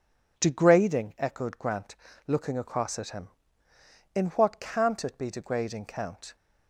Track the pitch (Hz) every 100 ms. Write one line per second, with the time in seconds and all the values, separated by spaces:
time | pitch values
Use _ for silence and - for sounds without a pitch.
0 | _ _ _ _ 170 135 170 175 208 143
1 | 107 - 135 - 120 - 127 104 - -
2 | - - - 147 - 127 120 127 113 -
3 | 107 107 98 _ _ _ _ _ - -
4 | _ 196 185 - 214 - - 226 226 220
5 | 135 - 127 120 - 120 117 113 104 -
6 | 98 - - - _ _